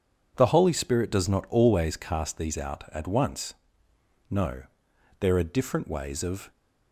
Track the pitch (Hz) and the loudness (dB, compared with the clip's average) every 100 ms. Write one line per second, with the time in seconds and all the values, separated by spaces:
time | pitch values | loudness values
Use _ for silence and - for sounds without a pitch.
0 | _ _ _ - 127 160 185 - - 120 | _ _ _ 2 4 6 4 2 0 0
1 | 107 101 90 95 - 117 120 95 80 - | 2 0 2 0 2 4 6 4 0 -4
2 | - 80 78 - 80 78 71 73 - 82 | -6 -4 -4 -6 -6 -6 -8 -10 -10 -10
3 | 82 110 127 65 - - _ _ _ _ | -2 -2 -2 -6 -14 -16 _ _ _ _
4 | _ _ _ 98 80 64 - _ _ _ | _ _ _ -2 -2 -4 -18 _ _ _
5 | _ _ 95 90 82 131 127 165 131 76 | _ _ 2 2 0 -2 -4 -6 -6 -8
6 | 69 71 90 98 - _ _ _ _ | -8 -6 -6 -6 -12 _ _ _ _